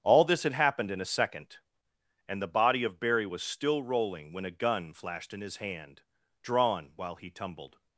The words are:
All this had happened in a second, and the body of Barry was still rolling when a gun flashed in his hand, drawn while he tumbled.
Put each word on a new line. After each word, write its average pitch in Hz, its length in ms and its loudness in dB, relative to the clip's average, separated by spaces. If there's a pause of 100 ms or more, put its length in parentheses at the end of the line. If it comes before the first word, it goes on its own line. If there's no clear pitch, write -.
All 139 220 8
this 165 180 0
had 147 100 0
happened 139 360 2
in 95 100 -4
a 92 60 -4
second, - 520 -4 (680)
and 98 140 -6
the 98 60 -4
body 117 360 4
of 95 160 -4
Barry 117 280 2
was 90 180 -8
still 147 400 -2
rolling 101 480 -2
when 92 140 -6
a 92 60 -6
gun 90 420 -2
flashed 87 400 -10
in 101 80 -10
his 98 160 -10
hand, 80 460 -10 (380)
drawn 113 540 0
while 87 220 -8
he 87 120 -14
tumbled. 80 500 -12 (200)